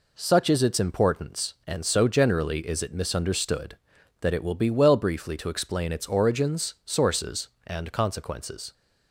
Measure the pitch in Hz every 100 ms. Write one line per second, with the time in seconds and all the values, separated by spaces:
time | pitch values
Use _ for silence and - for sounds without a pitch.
0 | _ - - 175 - 143 127 - 92 -
1 | 98 82 71 - - _ - 85 - 104
2 | 117 139 135 85 76 78 - 80 - 87
3 | 90 92 87 92 - - 76 - _ _
4 | _ _ 87 85 87 87 113 113 147 127
5 | 95 82 - 78 85 80 - 90 85 80
6 | - 98 113 120 143 160 - - - -
7 | 120 - - - - _ - 87 82 -
8 | 107 87 - 67 - - - _ _ _
9 | _